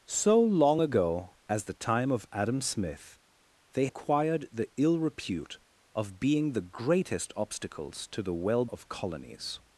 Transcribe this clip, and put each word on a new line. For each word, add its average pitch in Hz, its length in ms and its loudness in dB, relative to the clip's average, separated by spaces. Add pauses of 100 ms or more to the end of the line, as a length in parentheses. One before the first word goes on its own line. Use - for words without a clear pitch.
So 220 360 4
long 160 400 6
ago 92 520 2 (180)
as 107 160 -2
the 90 80 -8
time 120 380 0
of 120 200 -2
Adam 110 300 -2
Smith, - 580 -6 (540)
they 131 140 0
acquired 151 680 -2
the 113 260 -4
ill 160 220 4
repute 104 580 -4 (380)
of 101 240 -6
being 147 320 2
the 95 160 -4
greatest 143 680 -2
obstacles - 720 -8
to - 140 -6
the 92 120 -2
well 110 320 0
of - 220 -14
colonies. - 720 -10 (180)